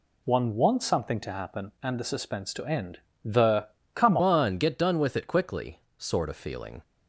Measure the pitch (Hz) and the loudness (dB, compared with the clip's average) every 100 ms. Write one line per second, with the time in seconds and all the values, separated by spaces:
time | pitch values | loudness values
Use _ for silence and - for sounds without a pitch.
0 | _ _ - 123 120 107 170 247 - 147 | _ _ 0 2 2 2 2 2 0 -2
1 | - 110 - 95 90 104 101 _ 131 123 | 0 -4 -4 -6 -6 -6 -10 _ -6 -4
2 | 120 131 - 107 95 - 127 151 90 87 | -4 -6 -6 -8 -6 -8 -4 -4 -4 -12
3 | _ _ 113 110 113 107 - _ _ - | _ _ 0 4 6 4 -2 _ _ 2
4 | 233 156 190 165 117 92 156 139 175 170 | 4 4 4 4 2 0 -2 0 0 2
5 | 143 - - 170 180 85 60 - _ _ | 0 -2 0 -2 0 -6 -8 -14 _ _
6 | - 92 76 - - 64 55 58 - _ | -2 -2 -2 -6 -8 -8 -10 -14 -20 _